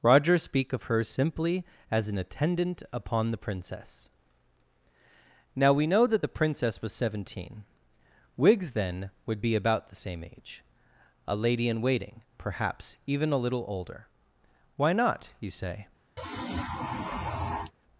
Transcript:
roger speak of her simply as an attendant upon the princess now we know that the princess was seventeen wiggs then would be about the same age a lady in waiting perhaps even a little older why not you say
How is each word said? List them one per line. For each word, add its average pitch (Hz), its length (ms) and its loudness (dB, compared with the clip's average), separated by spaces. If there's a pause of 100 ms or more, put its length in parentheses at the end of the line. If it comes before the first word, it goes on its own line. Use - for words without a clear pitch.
roger 147 360 8
speak - 360 0
of 120 100 -4
her 113 200 2
simply 165 600 0 (260)
as 208 180 2
an 208 100 -2
attendant 175 640 -2 (100)
upon 113 400 -2
the 113 60 -2
princess - 720 -10 (1500)
now 135 180 6
we 147 120 4
know 202 220 6
that 214 160 2
the 151 80 -2
princess 143 520 0
was 107 120 -4
seventeen 104 720 -4 (720)
wiggs 180 360 4
then 95 400 -2 (140)
would 110 160 -4
be 113 160 2
about 107 340 0
the - 60 -20
same 87 280 -8
age - 400 -16 (640)
a - 80 0
lady 120 340 2
in 113 120 0
waiting 117 400 -2 (160)
perhaps - 600 -4 (100)
even 143 260 0
a 139 40 2
little 123 300 0
older 95 400 -8 (720)
why 151 160 4
not 220 360 0 (100)
you 104 100 -6
say 95 380 -8 (2000)